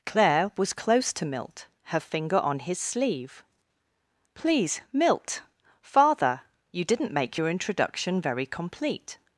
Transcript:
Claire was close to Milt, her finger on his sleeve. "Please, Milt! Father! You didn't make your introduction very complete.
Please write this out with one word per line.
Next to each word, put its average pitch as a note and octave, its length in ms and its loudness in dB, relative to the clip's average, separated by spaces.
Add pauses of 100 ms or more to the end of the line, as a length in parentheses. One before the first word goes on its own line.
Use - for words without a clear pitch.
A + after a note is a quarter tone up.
Claire F#3+ 520 4
was G3 160 0
close A#3+ 400 2
to - 120 -4
Milt, C3 420 -8 (160)
her - 160 -2
finger D#3+ 380 -2
on C#3+ 220 0
his F3 200 -6
sleeve. G3 640 -4 (880)
"Please, D4 480 0 (100)
Milt! C#4+ 500 0 (400)
Father! C4+ 600 4 (300)
You F3 120 -4
didn't A#3+ 300 -2
make C#3 260 -2
your D#3+ 120 0
introduction F3+ 720 -2
very C3 240 -2
complete. - 760 -8 (180)